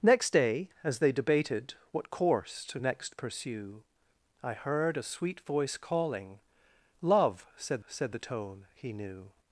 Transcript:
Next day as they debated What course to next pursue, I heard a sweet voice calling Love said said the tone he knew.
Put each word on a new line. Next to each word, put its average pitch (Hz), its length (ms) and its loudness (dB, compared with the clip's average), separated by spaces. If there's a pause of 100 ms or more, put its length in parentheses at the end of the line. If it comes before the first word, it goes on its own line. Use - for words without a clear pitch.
Next 240 300 6
day 135 360 4 (140)
as 143 140 0
they 147 140 6
debated 135 640 0 (160)
What - 180 -6
course - 600 0
to 139 100 -10
next 127 400 -4
pursue, 107 640 -8 (640)
I 123 80 -2
heard 151 440 0
a 131 60 -4
sweet - 380 -6
voice 143 360 -2
calling 107 640 -4 (640)
Love 165 420 4 (120)
said 127 300 -6
said 123 260 -4
the 113 60 -8
tone 98 560 -8
he 123 180 -10
knew. 98 380 -10 (220)